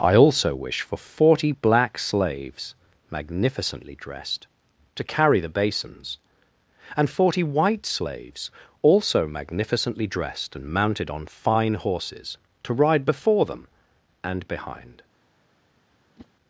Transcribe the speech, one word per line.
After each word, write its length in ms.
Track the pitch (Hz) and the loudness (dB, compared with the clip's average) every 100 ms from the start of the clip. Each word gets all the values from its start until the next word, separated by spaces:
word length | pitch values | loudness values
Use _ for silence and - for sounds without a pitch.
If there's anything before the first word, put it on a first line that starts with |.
I 140 | 85 | 6
also 400 | 104 151 - 85 | 8 8 6 -2
wish 260 | 67 64 - | -4 -8 -8
for 160 | - 85 | -8 -10
forty 540 | - - 156 160 151 | -10 2 4 6 2
black 500 | 143 110 113 123 - | 0 4 4 2 -4
slaves, 720 | - 101 90 69 67 - - - _ _ _ | -4 0 0 -4 -10 -14 -18 -18 _ _ _
magnificently 840 | 78 76 87 120 - - 62 67 69 | -10 -6 -2 -2 -2 -8 -10 -16 -16
dressed, 480 | 71 69 - - - _ _ _ _ | -14 -14 -10 -12 -12 _ _ _ _
to 80 | - | -12
carry 380 | - - 156 113 | -6 2 4 4
the 80 | 82 | 0
basins, 680 | 92 104 - - - - - _ _ _ _ _ _ - | -2 -2 -2 -10 -16 -16 -16 _ _ _ _ _ _ -8
and 140 | - 147 | -2 -2
forty 340 | - 185 180 | 2 2 2
white 420 | 160 143 185 220 | -2 0 0 0
slaves, 640 | - - 78 64 62 - - - - _ | -6 -6 -6 -8 -14 -14 -16 -16 -20 _
also 460 | 147 196 - 107 78 | 4 6 4 0 0
magnificently 800 | 76 73 87 107 117 123 - 107 | -6 -6 -4 -2 -2 -2 -4 -4
dressed 480 | 90 73 - - | -4 -6 -8 -12
and 140 | - 69 | -12 -4
mounted 420 | 90 107 101 76 | 0 0 0 -4
on 160 | 76 78 | -8 -12
fine 480 | - - 110 110 | -4 0 2 2
horses, 640 | 104 110 87 - - - - _ _ | -2 -2 -4 -6 -14 -16 -18 _ _
to 100 | - | -6
ride 320 | 123 151 156 | 2 4 4
before 400 | 139 139 - 208 | 0 0 0 2
them 220 | 113 - - _ _ _ _ _ | 0 -4 -16 _ _ _ _ _
and 240 | 90 92 87 | -6 -6 -6
behind." 560 | 85 - 64 62 - _ _ _ _ _ _ _ _ _ _ _ _ - _ | -8 -8 -14 -18 -20 _ _ _ _ _ _ _ _ _ _ _ _ -20 _